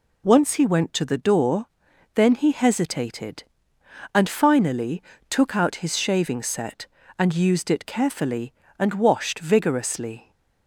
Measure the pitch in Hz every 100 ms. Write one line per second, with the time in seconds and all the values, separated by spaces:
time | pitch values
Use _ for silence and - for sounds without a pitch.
0 | _ _ 190 254 294 - 254 165 165 -
1 | 139 135 208 202 123 175 233 _ _ _
2 | _ - 220 240 302 - 247 214 - -
3 | 120 - 107 - _ _ _ _ _ -
4 | - 202 196 - 294 294 170 123 117 170
5 | - - _ - 269 208 175 - 165 -
6 | - 190 170 123 113 - 113 - - _
7 | _ - 185 165 185 180 - 160 - -
8 | 269 - 139 120 120 _ _ - 202 196
9 | 220 147 - - 160 214 180 127 - -
10 | 117 113 _ _ _ _